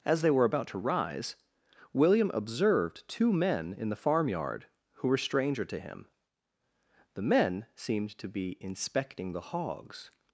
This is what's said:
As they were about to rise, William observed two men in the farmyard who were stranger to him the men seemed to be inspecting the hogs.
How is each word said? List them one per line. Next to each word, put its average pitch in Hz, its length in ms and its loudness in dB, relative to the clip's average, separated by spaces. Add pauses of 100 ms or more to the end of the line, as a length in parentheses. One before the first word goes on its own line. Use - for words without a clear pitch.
As 160 180 2
they 160 100 6
were 131 140 6
about 120 220 0
to - 100 -8
rise, 98 580 -2 (580)
William 185 400 4
observed 113 720 0
two 233 240 2
men 156 420 0
in 110 180 -4
the 104 60 -2
farmyard 95 680 0 (280)
who - 140 -2
were 131 100 4
stranger 135 460 -2
to 85 160 -6
him 71 280 -14 (1040)
the 95 80 -6
men 113 520 0
seemed 104 440 -4
to 104 100 -10
be 95 320 -6
inspecting 95 720 -6
the 85 80 -6
hogs. - 680 -8 (240)